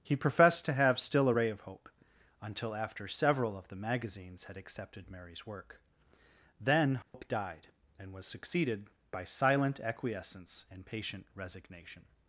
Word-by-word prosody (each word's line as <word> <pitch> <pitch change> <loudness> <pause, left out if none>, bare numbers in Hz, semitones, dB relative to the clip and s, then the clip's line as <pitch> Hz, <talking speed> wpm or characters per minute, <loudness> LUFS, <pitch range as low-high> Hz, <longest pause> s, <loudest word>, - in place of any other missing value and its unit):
He 145 - +1
professed 170 +5 +6
to 160 - +1
have 130 -2 +5
still 135 0 +3
a - - +6
ray 115 -1 +3
of 105 -1 -7
hope 95 0 -16 0.5
until 105 +1 -5
after 105 -1 -6
several 125 -5 +2
of 95 0 -15
the 100 - -13
magazines 100 -4 -5
had 100 - -14
accepted 95 0 -12
Mary's 90 -3 -14
work. - - -14 0.8
Then 145 -1 +4
hope 120 - -12
died - - -5 0.3
and 95 -1 -14
was 95 0 -10
succeeded 115 - -2 0.2
by - - -7
silent 140 +1 +3
acquiescence 110 -5 -5
and 95 0 -17
patient 100 -2 -7
resignation. 95 -2 -12
110 Hz, 150 wpm, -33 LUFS, 95-135 Hz, 0.8 s, professed